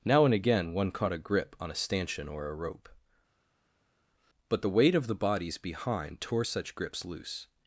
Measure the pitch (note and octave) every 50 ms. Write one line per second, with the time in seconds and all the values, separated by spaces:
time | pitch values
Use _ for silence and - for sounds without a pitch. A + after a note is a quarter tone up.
0 | _ G#2+ C3 D3+ D3+ C3+ A#2 G2+ G2 A#2+ A#2 G2 E2+ E2 E2+ F#2+ G2 F#2 - -
1 | A2 F#2+ F2+ E2 D#2+ - G2+ F#2+ - - - - F2 E2 D2+ - - - G2+ F#2+
2 | F2 - - - D2 D2+ E2 D2 D2 D2 D2+ D#2 E2+ E2 - - _ - - -
3 | _ _ _ _ _ _ _ _ _ _ _ _ _ _ _ _ _ _ _ _
4 | _ _ _ _ _ _ _ _ _ _ A2+ G2 - G2+ F#2 A2 C3 E3 F3+ E3
5 | B2+ A2 G#2+ F2 - G2+ G#2 F#2+ F2 E2 - - - F2+ D#2+ - - B2+ A2+ F#2
6 | D2 D2+ D#2 - - - A#2+ A#2 A#2 - - G2+ E2+ - - - A2+ - - -
7 | - F2+ E2+ D#2+ B1 - - - - _ _ _ _